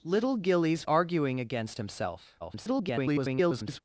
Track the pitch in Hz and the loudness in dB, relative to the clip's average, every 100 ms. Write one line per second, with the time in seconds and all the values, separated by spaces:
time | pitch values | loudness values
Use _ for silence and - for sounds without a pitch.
0 | 160 202 254 254 180 175 165 160 - 156 | 0 2 2 0 4 4 4 0 2 2
1 | 175 170 139 127 117 120 110 - 104 - | 4 2 0 0 -2 -4 -4 -6 -8 -4
2 | 98 85 - _ 85 107 214 262 185 127 | -6 -6 -16 _ -12 -8 -2 -2 0 0
3 | 135 147 135 131 175 127 107 - | 0 0 0 2 2 0 -6 -8